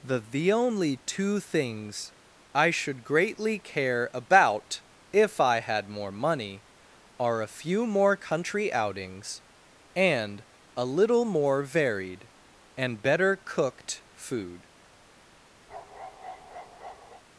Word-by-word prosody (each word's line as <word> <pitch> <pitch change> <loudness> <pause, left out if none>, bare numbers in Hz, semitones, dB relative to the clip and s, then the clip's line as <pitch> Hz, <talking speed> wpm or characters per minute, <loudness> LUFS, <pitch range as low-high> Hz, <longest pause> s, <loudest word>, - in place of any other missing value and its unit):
The 130 -1 -1
the 140 - 0
only 210 - +1
two 200 +9 -2
things 110 - -4 0.4
I 155 +4 +6
should 140 -6 -3
greatly 205 - +1
care 125 -8 -1
about 175 +11 +4 0.3
if 210 0 +4
I 120 -2 +5
had 105 -3 -3
more 105 -1 -8
money 105 -4 -3 0.5
are 120 -2 0
a 110 - -4
few 180 - -2
more 200 -2 +4
country 195 +4 -3
outings 100 0 -5 0.5
and 110 - +2 0.3
a 125 -1 -2
little 225 - +3
more 145 -9 +1
varied 100 - -2 0.5
and 125 -5 -3
better 190 +8 +4
cooked 195 - -4
food. 90 -1 -9
140 Hz, 105 wpm, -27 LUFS, -, 0.5 s, I